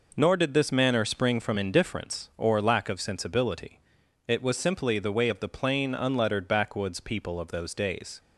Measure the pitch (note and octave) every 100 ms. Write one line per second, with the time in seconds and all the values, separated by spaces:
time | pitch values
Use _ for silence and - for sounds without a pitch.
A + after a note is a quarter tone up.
0 | _ - D#3+ F#3 E3 C#3 - C3 C3 A#2+
1 | G#2+ - B2 A#2+ - G#2 G2 C#3+ F3+ F2+
2 | - - - - A2 G#2+ G#2 A2+ - G2
3 | - F#2+ F2+ A2+ B2 E2+ - _ _ _
4 | _ _ - A#2 B2+ A#2+ F3 F#3 B2+ G#2+
5 | G#2 G#2 A#2+ G#2 G#2 - C3 C#3 C#3 B2+
6 | C3 C3 A2 G2+ F2+ G#2+ G#2 G#2 G2 F2
7 | - G#2+ - F2 E2 F2 E2+ - G2+ E2+
8 | - - _